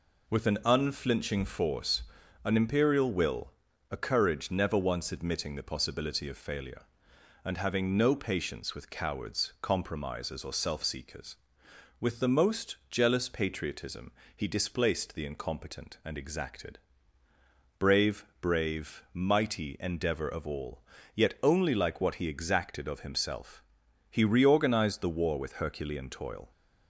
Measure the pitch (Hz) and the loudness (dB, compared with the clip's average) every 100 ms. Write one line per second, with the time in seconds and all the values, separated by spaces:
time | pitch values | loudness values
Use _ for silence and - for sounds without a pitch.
0 | _ _ _ 110 113 101 113 127 139 139 | _ _ _ 0 2 2 4 4 4 -2
1 | 127 113 - 101 95 - 82 64 - - | 0 0 0 -2 -2 0 -2 0 -2 -4
2 | - - - - 104 110 113 143 147 143 | -4 -18 -20 -8 0 2 2 2 2 2
3 | 131 90 78 62 - _ _ _ _ - | 2 2 2 0 -8 _ _ _ _ -8
4 | - 127 98 78 - 92 101 104 92 87 | 0 4 4 2 -2 0 2 2 2 0
5 | - 80 85 82 76 71 - 76 - 71 | -2 -4 -2 -2 -4 -8 -6 -2 -2 -2
6 | 76 - 73 69 - 73 65 - _ _ | -4 -4 -8 -10 -8 -8 -8 -14 _ _
7 | _ - - _ - 92 98 95 95 98 | _ -20 -20 _ -6 -2 -2 0 0 4
8 | 120 143 - 92 - 57 - - - - | 4 2 0 -2 -2 -8 -10 -10 -12 -6
9 | 80 67 55 - - - - 95 90 78 | -4 -4 -6 -6 -6 -6 0 0 0 -6
10 | 67 60 62 67 69 - 87 76 - 64 | -6 -8 -8 -10 -6 -4 -2 -2 -4 -6
11 | - - - - _ _ - - - _ | -12 -18 -18 -20 _ _ -20 -20 -20 _
12 | 120 117 127 135 190 220 - - _ - | -2 0 2 4 4 2 -8 -14 _ 2
13 | 120 123 - - 95 - 76 - 67 - | 4 4 -2 -2 -2 -2 -6 -6 -10 -10
14 | 65 _ - - 101 101 - - 120 90 | -14 _ -20 -4 -2 0 -2 2 2 2
15 | - - 73 73 - 78 - - - - | -4 -6 -8 -6 -6 -6 -8 -14 -16 -14
16 | 80 76 69 76 65 - - - _ _ | -10 -8 -6 -6 -8 -10 -16 -16 _ _
17 | _ _ _ _ _ _ _ _ 98 98 | _ _ _ _ _ _ _ _ 6 8
18 | 104 104 - _ 87 85 80 78 73 - | 6 0 -12 _ 2 2 2 -2 -8 -14
19 | _ 85 92 104 110 - 73 - 92 85 | _ -4 2 2 2 -4 -6 -6 -6 -2
20 | 85 80 76 82 76 71 62 - _ - | -2 -2 -4 -4 -6 -6 -6 -12 _ -20
21 | - - 107 - 139 180 180 107 85 - | -10 2 2 4 4 4 4 2 2 2
22 | 90 - 85 71 82 95 - - 71 71 | -2 0 -4 -4 0 0 0 -8 -8 -8
23 | 78 - - 64 - - _ _ _ _ | -6 -4 -4 -6 -10 -20 _ _ _ _
24 | _ - 107 117 139 151 147 113 107 - | _ 2 4 6 6 6 4 4 2 0
25 | 90 80 82 71 67 - 78 - 73 71 | -2 0 0 0 -4 -4 -4 -4 -6 -6
26 | 65 - 65 50 - _ _ _ | -8 -8 -8 -8 -14 _ _ _